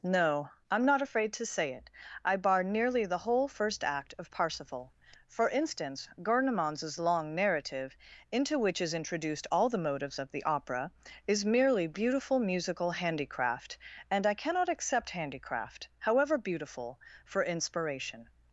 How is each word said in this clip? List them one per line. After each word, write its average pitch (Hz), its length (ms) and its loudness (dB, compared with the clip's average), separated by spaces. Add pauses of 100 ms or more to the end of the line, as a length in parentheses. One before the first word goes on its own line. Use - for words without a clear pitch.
No, 160 460 2 (220)
I'm 214 120 2
not 277 200 4
afraid 220 320 0
to 226 120 -6
say 151 280 -2
it, - 160 -16 (340)
I 196 140 2
bar 185 260 4
nearly 226 400 2
the 180 160 0
whole 247 280 2
first 208 360 -2
act 143 340 -4
of 175 120 -12
Parsifal. 139 640 -4 (340)
For - 220 0
instance, 170 580 -2 (120)
Gurnemanz's 175 800 0
long 165 360 0
narrative, 151 600 -2 (380)
into 277 260 0
which 202 220 2
is 165 140 0
introduced 160 560 -4
all 196 180 4
the 202 160 0
motives 139 320 -2
of 135 140 -6
the - 140 -8
opera 143 480 -2 (340)
is 208 180 0
merely 233 440 4
beautiful 254 500 0
musical 180 540 0
handicraft, 143 840 -2 (320)
and 196 160 2
I 208 100 4
cannot 349 340 0
accept 262 420 -2
handicraft, 135 760 -6 (100)
however 277 380 4
beautiful, 151 640 -6 (240)
for - 180 -2
inspiration. 156 840 -4 (240)